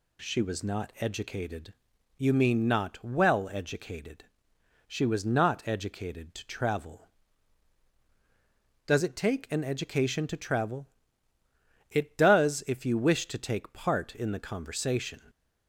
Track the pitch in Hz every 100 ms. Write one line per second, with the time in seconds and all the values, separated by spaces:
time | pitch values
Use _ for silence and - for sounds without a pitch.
0 | _ _ - 127 95 87 101 104 104 -
1 | 117 98 104 101 87 82 80 - _ _
2 | _ _ 135 131 127 117 113 113 95 -
3 | 120 135 185 117 95 98 87 - - 85
4 | 78 78 - _ _ _ _ _ _ -
5 | 131 107 104 127 170 117 - 107 98 -
6 | 90 82 80 - - - 120 101 80 82
7 | _ _ _ _ _ _ _ _ _ _
8 | _ _ _ _ _ _ _ _ - 147
9 | 175 - 202 269 - 156 139 139 165 143
10 | 131 156 156 - - 123 110 131 139 _
11 | _ _ _ _ _ _ _ _ _ 147
12 | 147 - 160 202 147 143 - 127 127 117
13 | 135 165 - - - 107 - - - 120
14 | 80 - 113 101 - 95 80 - 139 123
15 | - - - _ _ _